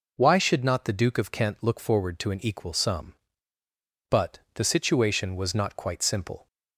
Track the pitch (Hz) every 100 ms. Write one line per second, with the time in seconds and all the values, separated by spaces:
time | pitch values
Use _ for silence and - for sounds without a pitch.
0 | _ - 131 185 - 147 127 127 - 101
1 | 120 120 107 - 107 98 113 - - 107
2 | 90 87 104 95 117 - 90 - - 90
3 | 85 _ _ _ _ _ _ _ _ _
4 | _ 110 87 - _ - 107 165 - 143
5 | 110 - 95 92 92 107 101 - 95 90
6 | - 104 87 - _ _ _